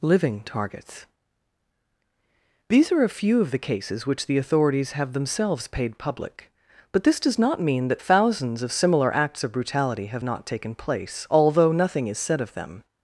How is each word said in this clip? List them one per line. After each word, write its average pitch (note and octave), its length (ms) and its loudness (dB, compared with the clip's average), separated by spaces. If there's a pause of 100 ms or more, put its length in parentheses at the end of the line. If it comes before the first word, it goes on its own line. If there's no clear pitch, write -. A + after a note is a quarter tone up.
Living D#3 380 2
Targets. - 640 -8 (1600)
These C#4 220 6
are E4 120 4
a G#3 60 2
few A3 300 0
of D#3+ 120 0
the C3+ 80 -2
cases G#2 480 -4
which C#3 180 -2
the C#3 140 0
authorities C#3 540 0
have C#3 200 -4
themselves C#3+ 540 -2
paid A#2 320 -4
public: - 520 -8 (400)
but G3 120 0
this D#4+ 160 4
does - 180 0
not A3+ 240 0
mean C3 260 0
that B2 140 -2
thousands E3+ 640 2
of B2 80 -4
similar D3 420 2
acts D3 300 -2
of A#2+ 80 -4
brutality B2 560 -2
have B2 180 -8
not A#2+ 220 -6
taken A2+ 300 -8
place, - 540 -6
although D#3 420 4
nothing D#3+ 380 0
is G#2 100 -6
said D#3 220 -2
of A2 140 -8
them. E2 280 -12 (220)